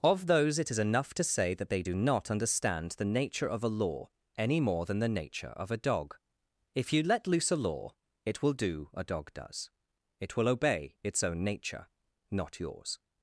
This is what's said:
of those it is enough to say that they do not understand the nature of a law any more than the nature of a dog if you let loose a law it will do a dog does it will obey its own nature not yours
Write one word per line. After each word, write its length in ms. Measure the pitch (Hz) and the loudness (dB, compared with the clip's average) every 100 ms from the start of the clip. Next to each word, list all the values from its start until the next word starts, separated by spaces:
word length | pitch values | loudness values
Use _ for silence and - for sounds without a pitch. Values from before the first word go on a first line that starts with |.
of 220 | 156 190 | 6 4
those 320 | 175 165 151 151 | 4 4 4 2
it 140 | 156 | 0
is 80 | 110 | 2
enough 340 | 107 117 139 | 4 2 0
to 100 | - | -2
say 300 | 170 - 90 | 0 2 0
that 160 | 92 101 | 0 -2
they 140 | 98 | 0
do 120 | 90 | 0
not 380 | 90 127 117 - | 2 2 2 0
understand 600 | 107 113 - 113 82 87 | 0 0 0 0 0 -4
the 140 | - | -2
nature 420 | 101 117 139 - 143 | 0 0 -2 -2 -2
of 160 | 107 | 0
a 40 | 113 | -2
law 420 | 107 98 69 - _ _ - | 0 0 -2 -10 _ _ -2
any 240 | 113 160 | 0 2
more 240 | 123 85 | 2 0
than 140 | 87 104 | 0 0
the 100 | 117 | 0
nature 440 | 104 76 - 64 - | 0 -4 -10 -10 -10
of 140 | 98 | -6
a 60 | 113 | -4
dog 380 | 139 104 73 - _ _ _ _ _ | 0 -2 -2 -14 _ _ _ _ _
if 200 | - 123 | -4 2
you 100 | 156 | 2
let 240 | 165 233 185 | 2 0 2
loose 240 | 170 - | 0 2
a 60 | 165 | 2
law 380 | 101 71 - _ _ _ | 0 -2 -8 _ _ _
it 160 | - 104 | -6 0
will 120 | 143 | 0
do 360 | 135 101 78 73 | 2 -2 -2 -8
a 100 | - | -8
dog 300 | 90 82 73 | -4 -6 -6
does 360 | - - - - _ _ _ _ _ | -14 -12 -12 -14 _ _ _ _ _
it 160 | 98 - | -4 2
will 100 | 117 | 2
obey 480 | 127 151 90 71 _ | 2 2 0 -4 _
its 180 | 104 - | -4 0
own 220 | 92 85 | -2 0
nature 460 | 98 101 - - - _ _ _ _ | -2 -2 -8 -10 -14 _ _ _ _
not 280 | 98 80 - | -4 -4 -6
yours 380 | 80 50 - - _ _ | -8 -8 -10 -10 _ _